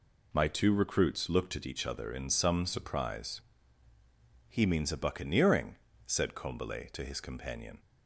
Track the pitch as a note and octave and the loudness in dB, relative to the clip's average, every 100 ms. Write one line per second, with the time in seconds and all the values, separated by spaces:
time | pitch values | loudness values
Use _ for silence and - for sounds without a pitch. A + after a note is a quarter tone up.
0 | _ _ _ D2+ D2+ - G#2 G2+ G2 - | _ _ _ 0 0 4 4 4 2 4
1 | E2 - - F2 - - C2+ C2 B1+ A1+ | 4 4 2 2 2 -8 -8 -6 -6 -6
2 | A1 B1+ C2+ - F2+ F2 F2 - - D2 | -6 -6 -2 2 2 2 0 -4 -4 -4
3 | A#1+ G#1+ A1 - - _ _ _ - - | -4 -6 -10 -12 -16 _ _ _ -20 -20
4 | - _ - - _ - G2+ D#2+ D2 D2 | -20 _ -20 -20 _ 2 4 4 0 -2
5 | D2 - C2+ F#2+ F#3+ G#2+ G#1+ - _ _ | -2 -4 0 4 6 4 0 -16 _ _
6 | - - C#2 - C2+ A#1+ A#1 A#1 C2+ - | -6 -2 -2 -2 -8 -6 -6 -8 -8 -8
7 | C2+ C#2+ - B1 - A#1 A1 - _ _ | -8 -8 -8 -8 -8 -8 -12 -16 _ _